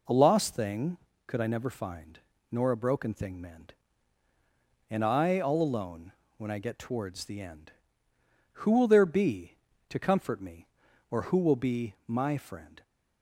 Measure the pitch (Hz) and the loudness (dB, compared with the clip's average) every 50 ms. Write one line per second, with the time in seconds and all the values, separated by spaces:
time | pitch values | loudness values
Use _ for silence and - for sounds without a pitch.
0 | _ - 127 127 139 160 208 208 - - - - 110 101 104 107 127 175 180 - | _ 2 6 8 8 8 8 4 0 -2 -4 -4 -4 -2 -2 -4 -4 -6 -6 -8
1 | _ _ _ _ _ - - 120 113 110 117 113 120 131 - - 110 95 87 80 | _ _ _ _ _ -6 -4 -2 -2 0 -2 -2 -4 -6 -8 -6 -10 -10 -10 -12
2 | 78 76 78 - _ _ _ _ _ _ 117 120 123 131 123 107 117 123 139 139 | -16 -20 -20 -20 _ _ _ _ _ _ -4 -2 0 0 0 -2 -2 -2 -2 -2
3 | - 113 104 - 104 98 92 90 87 87 82 82 82 - - _ _ _ _ _ | -4 -8 -6 -6 -8 -8 -8 -12 -14 -14 -16 -20 -20 -20 -20 _ _ _ _ _
4 | _ _ _ _ _ _ _ _ _ _ _ _ _ _ _ _ _ _ 110 110 | _ _ _ _ _ _ _ _ _ _ _ _ _ _ _ _ _ _ -2 0
5 | 110 110 120 139 160 175 185 190 165 139 147 165 165 147 127 107 95 87 85 82 | 0 2 2 2 2 2 0 0 0 0 0 2 0 0 0 -2 -4 -6 -10 -16
6 | 85 95 _ _ _ _ _ _ 110 104 107 101 98 117 110 - - - 127 117 | -18 -20 _ _ _ _ _ _ -8 -6 -6 -6 -6 -8 -10 -10 -10 -6 -6 -6
7 | 101 92 90 - - - 104 101 98 87 80 78 80 - - _ _ _ _ _ | -6 -6 -10 -12 -12 -10 -10 -10 -10 -12 -14 -18 -20 -20 -20 _ _ _ _ _
8 | _ _ _ _ _ _ _ _ _ _ _ - - 208 220 247 247 220 214 208 | _ _ _ _ _ _ _ _ _ _ _ -4 0 2 4 4 6 8 8 8
9 | 196 165 147 196 208 156 107 92 87 - _ _ _ _ _ _ _ _ - - | 6 6 2 2 2 2 0 -4 -10 -18 _ _ _ _ _ _ _ _ -8 -4
10 | - - 190 190 - - 117 101 95 87 82 82 - _ _ _ _ _ _ _ | 2 2 2 2 2 -4 -6 -6 -8 -14 -14 -16 -20 _ _ _ _ _ _ _
11 | _ _ 117 117 101 - - 185 180 160 139 120 131 127 120 120 117 107 - _ | _ _ -4 -4 -2 0 0 2 4 4 2 2 0 -2 -2 -2 -6 -8 -10 _
12 | _ - 117 123 135 143 147 135 - - 95 82 78 - - - _ _ _ _ | _ -4 -2 -2 0 -2 -2 -4 -6 -12 -16 -16 -16 -20 -20 -20 _ _ _ _
13 | _ _ _ _ | _ _ _ _